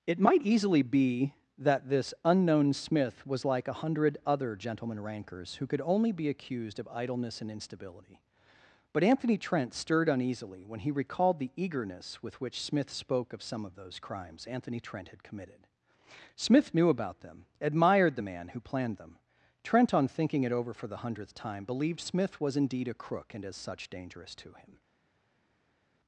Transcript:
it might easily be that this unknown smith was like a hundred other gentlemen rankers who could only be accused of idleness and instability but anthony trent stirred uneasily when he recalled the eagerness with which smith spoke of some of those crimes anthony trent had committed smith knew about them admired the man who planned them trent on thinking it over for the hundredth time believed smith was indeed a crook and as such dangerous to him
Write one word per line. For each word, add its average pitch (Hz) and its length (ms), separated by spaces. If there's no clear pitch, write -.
it 170 120
might 240 220
easily 202 400
be 127 540
that 135 300
this 135 220
unknown 165 480
smith 139 540
was 135 180
like 127 220
a 131 140
hundred 151 360
other 139 300
gentlemen 113 420
rankers 101 580
who 139 100
could 135 160
only 202 280
be 165 200
accused 117 500
of 107 80
idleness 120 540
and 107 100
instability 98 720
but 156 100
anthony 233 320
trent 139 380
stirred 160 340
uneasily 120 560
when 110 160
he 143 120
recalled 165 460
the 131 160
eagerness 123 680
with - 180
which 123 220
smith - 280
spoke - 440
of 104 80
some 110 240
of 92 100
those 92 240
crimes 87 460
anthony 120 340
trent 95 300
had - 120
committed 98 460
smith - 400
knew 170 140
about 117 320
them 82 240
admired 170 560
the 123 60
man 90 300
who 120 120
planned 123 380
them 82 180
trent 233 320
on 143 120
thinking 151 360
it 120 100
over 120 220
for - 120
the 101 100
hundredth 110 360
time 101 320
believed 151 360
smith - 380
was 139 160
indeed 127 320
a 117 80
crook - 380
and 98 140
as 95 100
such - 320
dangerous 87 460
to - 180
him - 240